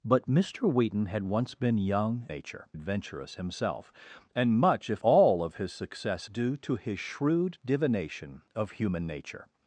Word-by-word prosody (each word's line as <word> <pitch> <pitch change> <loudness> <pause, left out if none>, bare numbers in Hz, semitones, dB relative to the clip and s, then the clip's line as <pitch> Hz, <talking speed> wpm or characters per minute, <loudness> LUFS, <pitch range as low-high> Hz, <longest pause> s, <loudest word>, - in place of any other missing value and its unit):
But 125 +2 +3
Mister 185 - +2
Wheaton 110 - +2
had 100 +3 -4
once 110 +7 -1
been 125 -4 +1
young 105 +4 0
nature 70 -2 -11
adventurous 95 +6 -7
himself, 90 -1 -5 0.4
and 120 -2 +3
much - - +4
if - - -4
all 85 - +7
of 85 - -5
his - - -6
success - - -6
due 120 +6 -2
to 140 -1 -3
his 105 -7 -6
shrewd 170 - 0
divination 120 - -2
of 105 -3 -4
human 90 -6 -2
nature. 75 -4 -10
110 Hz, 155 wpm, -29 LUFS, 95-130 Hz, 0.4 s, all